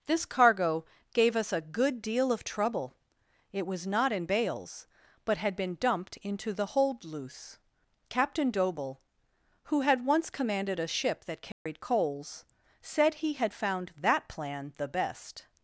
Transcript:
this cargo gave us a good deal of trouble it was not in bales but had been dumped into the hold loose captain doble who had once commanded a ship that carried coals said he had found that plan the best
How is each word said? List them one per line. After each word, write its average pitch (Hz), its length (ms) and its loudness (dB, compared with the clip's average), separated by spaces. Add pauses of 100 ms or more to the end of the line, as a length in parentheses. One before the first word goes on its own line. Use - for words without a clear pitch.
this 320 180 2
cargo 190 580 4 (300)
gave 233 220 6
us 220 180 0
a 165 80 0
good 220 400 0
deal 247 300 0
of 226 120 -2
trouble 208 520 -2 (560)
it 196 160 -4
was 180 180 -4
not 220 260 2
in 185 140 -2
bales 165 640 -2 (380)
but 214 120 0
had 190 180 -2
been 180 200 -4
dumped 185 460 -2
into 202 320 -6
the 196 140 -2
hold 269 360 0
loose 151 540 -12 (500)
captain 247 420 2
doble 165 520 -2 (640)
who 294 180 2
had 262 240 2
once 311 240 2
commanded 196 500 -2
a 165 80 -2
ship - 380 -2
that 160 160 -8
carried - 400 -10
coals 151 640 -2 (360)
said 311 340 2
he 302 180 -2
had 226 180 0
found 185 460 -4
that 220 300 2
plan 143 500 -8
the 143 100 -2
best - 580 -6 (180)